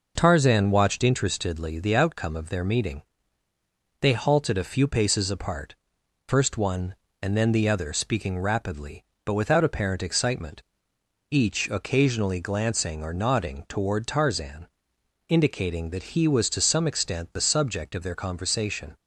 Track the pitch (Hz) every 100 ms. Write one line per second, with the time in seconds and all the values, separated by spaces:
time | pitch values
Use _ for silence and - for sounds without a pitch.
0 | _ - 170 170 135 110 101 98 101 -
1 | 120 123 98 - 92 80 82 80 101 110
2 | 165 - 85 80 80 92 92 120 95 71
3 | _ _ _ _ _ _ _ _ _ _
4 | 143 117 - 147 143 95 87 - 139 120
5 | 104 - 95 98 - 76 76 - _ _
6 | _ _ - 131 139 - 98 92 92 -
7 | _ _ 98 104 113 113 107 107 76 -
8 | - 110 98 92 98 113 - 76 73 -
9 | _ _ - 104 110 156 165 - 98 92
10 | 90 - 123 123 76 - _ _ _ _
11 | _ _ _ 143 107 - - 104 - 127
12 | 139 117 98 92 87 101 113 113 87 78
13 | 80 90 113 127 82 69 - 104 98 104
14 | 117 143 151 101 71 76 85 _ _ _
15 | _ _ _ 165 151 - 92 85 82 90
16 | - 165 160 131 104 - - 156 165 -
17 | - 85 87 87 - 151 139 85 76 92
18 | 90 85 92 87 92 - 107 - - -